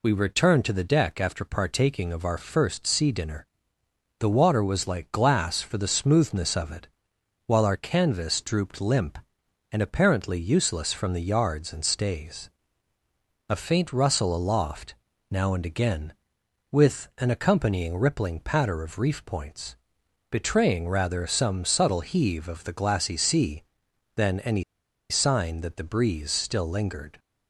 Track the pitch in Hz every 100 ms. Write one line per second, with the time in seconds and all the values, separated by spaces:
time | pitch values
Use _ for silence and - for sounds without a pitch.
0 | 110 101 98 - 180 156 113 95 87 151
1 | 90 - 92 - 98 - 95 - 139 -
2 | 87 85 87 85 - 160 131 - - -
3 | 151 110 80 73 - _ _ _ _ _
4 | _ _ 110 110 180 131 98 95 - 90
5 | 80 107 131 123 82 - - 107 98 -
6 | 139 160 151 98 82 95 78 78 - _
7 | _ _ _ _ - 113 104 95 - 175
8 | 175 92 82 - - 107 98 - 98 131
9 | 76 - - _ _ _ _ 107 101 -
10 | 196 120 - 90 85 170 - 82 76 -
11 | 95 87 85 107 107 78 82 82 78 -
12 | 101 82 78 - - _ _ _ _ _
13 | _ _ _ _ - 107 - 170 175 123
14 | 139 - 95 85 90 110 76 78 - -
15 | _ _ _ 95 98 92 85 80 120 82
16 | 78 - _ _ _ _ _ 139 147 -
17 | - - 123 117 - 202 117 92 82 87
18 | 139 143 95 80 - 151 120 82 80 -
19 | 131 143 - 85 73 - - - _ _
20 | _ _ _ 113 - 214 220 87 85 98
21 | 90 90 85 - 120 95 85 - 180 90
22 | 80 180 117 82 80 80 - 85 101 101
23 | - 85 - 165 98 76 _ _ _ _
24 | _ - 101 95 120 104 87 _ _ _
25 | _ - 143 127 82 82 82 - 78 110
26 | 120 80 73 - - 113 82 98 101 76
27 | 73 - _ _